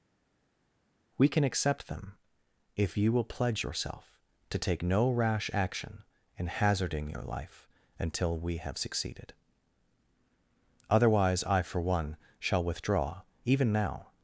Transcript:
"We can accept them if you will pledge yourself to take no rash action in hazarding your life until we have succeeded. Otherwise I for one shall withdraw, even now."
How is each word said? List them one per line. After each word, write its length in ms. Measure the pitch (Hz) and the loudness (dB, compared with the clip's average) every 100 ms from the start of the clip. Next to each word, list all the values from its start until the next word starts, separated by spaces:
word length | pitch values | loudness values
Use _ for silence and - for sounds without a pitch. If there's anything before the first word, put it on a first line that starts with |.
| _ _ _ _ _ _ _ _ _ _ _ - | _ _ _ _ _ _ _ _ _ _ _ 2
"We 120 | 139 | 4
can 140 | 160 | 4
accept 440 | 139 - 143 143 - | 0 0 0 -2 -6
them 300 | - 98 - _ _ _ _ _ | -10 -10 -16 _ _ _ _ _
if 220 | - 98 - | -2 0 2
you 140 | 107 | 2
will 120 | 120 | 2
pledge 420 | 113 - 123 110 | -2 -2 -2 -2
yourself 560 | 64 - - - - _ _ _ _ | -4 -6 -6 -10 -16 _ _ _ _
to 100 | 98 | -4
take 240 | - 87 | 0 0
no 280 | 90 95 127 | 2 2 2
rash 400 | 120 113 110 - | 2 2 0 -2
action 500 | 101 92 - - 95 - _ _ - | -2 -2 -4 -12 -14 -20 _ _ -6
in 100 | 85 | -6
hazarding 640 | - 104 95 90 76 76 | 0 2 2 0 -4 -6
your 140 | - | -8
life 440 | - 64 71 - _ _ _ - | -8 -8 -10 -16 _ _ _ -6
until 400 | 82 - 87 82 | -4 -2 -2 -2
we 200 | 85 82 | -4 -4
have 200 | 73 - | -6 -6
succeeded. 560 | - - 67 - - - _ _ _ _ _ _ _ _ _ _ _ _ _ _ - | -6 -6 -6 -10 -18 -20 _ _ _ _ _ _ _ _ _ _ _ _ _ _ 2
Otherwise 560 | 107 117 107 92 92 | 4 6 6 4 2
I 180 | - 95 | 2 0
for 200 | 87 90 | 2 -2
one 340 | 87 90 76 78 _ _ | 0 0 -2 -8 _ _
shall 240 | - 95 | -2 0
withdraw, 580 | 87 82 - 95 71 87 - _ | 0 -2 0 0 0 -6 -18 _
even 280 | 120 135 123 | 0 2 4
now." 380 | 104 95 - - _ | 2 0 -4 -14 _